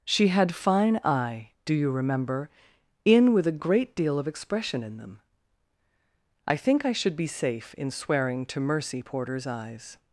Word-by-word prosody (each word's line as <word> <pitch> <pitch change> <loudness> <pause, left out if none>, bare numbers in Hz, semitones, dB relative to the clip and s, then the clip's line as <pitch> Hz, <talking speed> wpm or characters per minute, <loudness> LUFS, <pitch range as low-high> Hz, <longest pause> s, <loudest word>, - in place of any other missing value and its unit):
She 210 - +4
had 185 -2 +3
fine 205 +5 +3
eye, 115 -4 -1
do 155 - -1
you 145 -2 +1
remember, 130 +1 -2 0.6
in 235 +3 +8
with 185 -5 +3
a - - +3
great 185 +11 0
deal 150 -4 0
of 145 - -5
expression 155 - -4
in 110 0 -12
them. 105 -2 -17 1.2
I 145 - +1
think 270 - +2
I 265 - +1
should 195 -6 -1
be 165 0 -3
safe 115 -6 -5
in 135 -2 -6
swearing 130 -3 -2
to 140 - -6
Mercy 140 -2 -2
Porter's 130 +1 -6
eyes." 115 -3 -10
145 Hz, 165 wpm, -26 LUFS, 130-190 Hz, 1.2 s, in